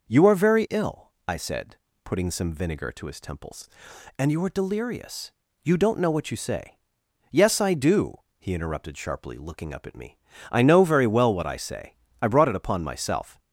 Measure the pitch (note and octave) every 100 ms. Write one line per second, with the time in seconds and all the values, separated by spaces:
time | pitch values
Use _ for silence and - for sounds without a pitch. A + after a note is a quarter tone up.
0 | _ A#2 G3 G3 G#3+ A3 - G#3+ D3+ -
1 | _ _ - F2 - B1 - - _ _
2 | - F#2 F2+ - F2 D#2 F2 D2+ B1 -
3 | D2+ - - C#2 - - - _ - -
4 | - - C#3 D#3 F#3 G3 F#3+ G#3 A#3+ G3+
5 | - - - _ _ _ D3 F3 G3+ -
6 | F3 D#3 - A2+ - F#2 - _ _ _
7 | _ _ _ D3 G#3+ - G3 E3 C3+ G3
8 | D2 - _ _ - F2 E2 D2+ - C#2+
9 | - C#2 C#2 B1 D2+ - D#2 C2+ - -
10 | B1 _ _ - - A2+ C3 F3 F3+ D3
11 | A#2+ A2+ B2 F#2 D2+ B1+ - G1+ - _
12 | _ _ A2+ C3 D#3 F#2+ - F#2+ D2+ B1+
13 | - C#2 - _ _